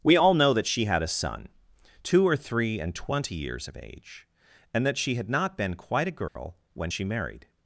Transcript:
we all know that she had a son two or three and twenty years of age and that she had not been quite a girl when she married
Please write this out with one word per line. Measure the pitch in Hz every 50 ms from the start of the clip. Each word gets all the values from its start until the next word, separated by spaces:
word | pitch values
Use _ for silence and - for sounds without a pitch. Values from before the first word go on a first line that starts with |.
| -
we | 151 165
all | 170 160 190 185
know | 156 143 143 127
that | 110 101
she | - - 123 110
had | 104 92 80
a | 80
son | 78 - - - 67 55 53 50 - _ - _ _ _ _ _ - _ - -
two | - 175 180 190
or | 185 156
three | - - - 117 117 117 110 110 98
and | 76 87 87
twenty | - - - 139 143 139 - 95
years | 80 71 64 60 62 -
of | - -
age | - 60 55 - - _ - - - - _ _ _ _ _ - _ _ _ -
and | 113 127
that | 139 135
she | - - 139 123
had | 117 101 107
not | 127 147 185 185 -
been | - 104 92 87
quite | - - _ 117 135 160
a | 190
girl | 156 - 98 76 _ 62 64 85 - _ _ _ _
when | - 82 85
she | - - 98
married | 98 110 117 87 58 53 58 - _ _ _ _